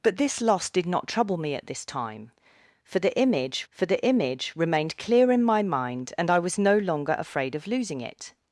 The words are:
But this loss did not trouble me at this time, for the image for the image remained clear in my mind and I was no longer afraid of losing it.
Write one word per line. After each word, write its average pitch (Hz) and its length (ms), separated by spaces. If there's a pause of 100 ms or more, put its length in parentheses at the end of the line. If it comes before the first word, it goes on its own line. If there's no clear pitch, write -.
But - 140
this 285 240
loss 214 280
did 180 160
not 175 220
trouble 202 300
me 151 180
at - 120
this - 180
time, 110 460 (520)
for - 160
the - 180
image 170 520
for - 160
the 190 180
image 156 520
remained 160 420
clear 247 320
in 240 140
my 220 180
mind 127 560
and 175 120
I 180 80
was 175 200
no 202 200
longer 156 400
afraid 131 360
of 151 120
losing 202 340
it. - 340 (180)